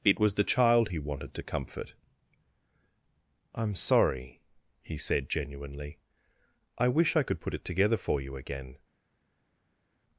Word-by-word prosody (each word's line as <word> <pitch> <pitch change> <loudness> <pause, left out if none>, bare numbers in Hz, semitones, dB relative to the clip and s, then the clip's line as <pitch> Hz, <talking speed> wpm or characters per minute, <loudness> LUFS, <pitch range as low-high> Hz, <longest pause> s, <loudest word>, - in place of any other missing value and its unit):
It 100 0 +4
was 105 -2 +3
the 105 - +2
child 120 -1 +4
he 90 - -4
wanted 70 -2 -6
to - - -6
comfort. - - -6 1.6
"I'm 110 -3 -3
sorry," 65 -7 +3 0.4
he - - -7
said 65 -2 +2
genuinely. 70 0 -6 0.8
"I 125 - +2
wish 165 +7 +3
I 155 - +5
could 135 - -3
put - - -6
it - - -5
together 100 +6 +2
for 75 - -1
you 70 0 -8
again." 65 -1 -9
80 Hz, 135 wpm, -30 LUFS, 70-110 Hz, 1.6 s, I